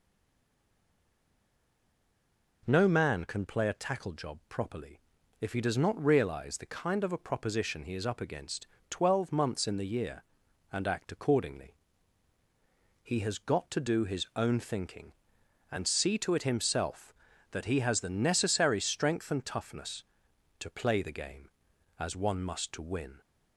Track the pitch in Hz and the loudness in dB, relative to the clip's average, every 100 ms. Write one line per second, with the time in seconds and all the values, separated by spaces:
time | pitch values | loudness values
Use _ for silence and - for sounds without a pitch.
0 | _ _ _ _ _ _ _ _ _ _ | _ _ _ _ _ _ _ _ _ _
1 | _ _ _ _ _ _ _ _ _ _ | _ _ _ _ _ _ _ _ _ _
2 | _ _ _ _ _ _ - 147 196 160 | _ _ _ _ _ _ 4 6 8 6
3 | 156 98 82 104 95 117 107 - - 131 | 4 2 0 -4 -2 0 0 0 -6 -6
4 | 101 78 76 76 _ - 113 80 71 - | -6 -8 -12 -12 _ -6 -6 -8 -12 -20
5 | _ _ _ _ 110 120 117 113 175 214 | _ _ _ _ -4 0 0 2 2 2
6 | 143 147 98 76 69 - - - 170 202 | 4 6 4 -4 -8 -10 -10 -8 -2 -2
7 | 196 175 - 127 113 107 101 80 73 95 | -2 -4 -4 -4 0 0 -2 -6 -6 -4
8 | 107 87 92 76 69 - - _ _ - | -4 -4 -8 -8 -10 -10 -12 _ _ 2
9 | 185 196 180 151 139 - - 101 95 120 | 4 4 2 2 2 0 -2 -2 -2 -2
10 | 95 - _ _ _ _ _ 98 98 87 | -2 -6 _ _ _ _ _ -2 0 -2
11 | - - - 139 82 67 65 _ _ _ | -6 -4 4 4 2 -12 -18 _ _ _
12 | _ _ _ _ _ _ _ _ _ _ | _ _ _ _ _ _ _ _ _ _
13 | - 120 104 98 - 151 - 175 120 113 | -4 -2 -2 -4 0 0 2 -4 0 0
14 | 101 95 - - 117 120 - 107 90 - | 0 -2 -4 0 0 0 -2 -6 -6 -12
15 | 76 _ _ _ _ _ _ - - - | -20 _ _ _ _ _ _ -4 0 2
16 | 175 208 - 170 139 120 - 127 85 - | 2 2 2 2 2 2 2 2 0 -4
17 | - _ _ - _ 98 104 135 120 110 | -20 _ _ -20 _ -6 0 2 4 0
18 | 90 92 139 180 190 - 160 101 - - | 0 0 2 2 2 4 4 2 0 0
19 | 147 165 - 143 - - - - - - | 0 0 -2 -4 -2 -8 -8 -12 -10 -12
20 | _ _ _ _ _ _ - - 120 107 | _ _ _ _ _ _ -14 -2 0 0
21 | 87 73 69 69 67 _ _ _ _ - | -2 -8 -10 -12 -20 _ _ _ _ -8
22 | 82 90 104 92 90 82 - - 80 92 | -6 -2 0 0 -4 -6 -8 -8 -6 -6
23 | 67 67 _ _ _ | -6 -14 _ _ _